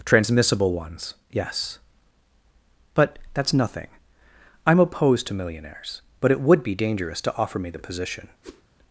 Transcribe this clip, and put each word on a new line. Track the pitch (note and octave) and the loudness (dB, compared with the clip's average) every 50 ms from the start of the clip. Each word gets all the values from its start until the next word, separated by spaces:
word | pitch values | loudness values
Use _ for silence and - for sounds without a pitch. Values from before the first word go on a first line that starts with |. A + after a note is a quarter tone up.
| - | 4
"Transmissible | - B2+ A2 G#2+ A2 A#2+ A#2+ A2+ - B2 G2 G2 F#2 F2 | 4 4 4 4 4 2 2 2 2 2 0 0 0 -2
ones, | E2+ D#2+ D#2+ E2 D#2+ - - - _ _ _ | -4 -8 -10 -14 -14 -16 -16 -16 _ _ _
yes. | - G#2 F#2 - - - - - - - _ _ _ _ _ _ _ _ _ _ _ _ _ _ _ _ _ _ _ _ _ _ _ | -6 -6 -6 -6 -8 -10 -10 -10 -12 -18 _ _ _ _ _ _ _ _ _ _ _ _ _ _ _ _ _ _ _ _ _ _ _
But | - D3 - - - - - - | 2 2 2 0 -16 -20 -8 -6
that's | C#3+ C3+ - | -4 -2 0
nothing. | - C3+ B2 G#2 - E2 D#2 - - _ _ _ _ _ _ _ _ _ _ _ _ _ _ | 2 2 0 0 -4 -12 -14 -14 -20 _ _ _ _ _ _ _ _ _ _ _ _ _ _
I'm | D#3+ E3 F3+ | 4 6 6
opposed | F3+ F3 - - D#3 C#3 B2+ - - | 6 4 2 2 4 4 4 4 0
to | - G2+ | -6 -6
millionaires, | F#2+ F2+ F2 E2 D#2+ D#2 D2 - - - - - - _ _ _ _ | -6 -6 -8 -10 -10 -14 -16 -16 -16 -16 -16 -18 -18 _ _ _ _
but | - B2+ | 2 2
it | - C#3 | 2 2
would | C3+ C#3 F3 F3 - | 6 4 4 4 4
be | G#2+ F#2+ | -4 -2
dangerous | G2 A2 A2 A2 G2 F2+ D#2+ E2 - | -2 -2 -2 -2 -4 -4 -6 -6 -6
to | - B2+ - | -6 -6 -2
offer | - A2 - - G#2 | -2 -4 -2 -2 -6
me | F#2 F2 | -8 -6
the | E2 D2+ | -10 -12
position." | - - F2+ F2 F2+ - - - - - _ _ _ - - _ _ _ _ _ _ _ | -12 -10 -8 -8 -6 -8 -8 -12 -14 -20 _ _ _ -20 -20 _ _ _ _ _ _ _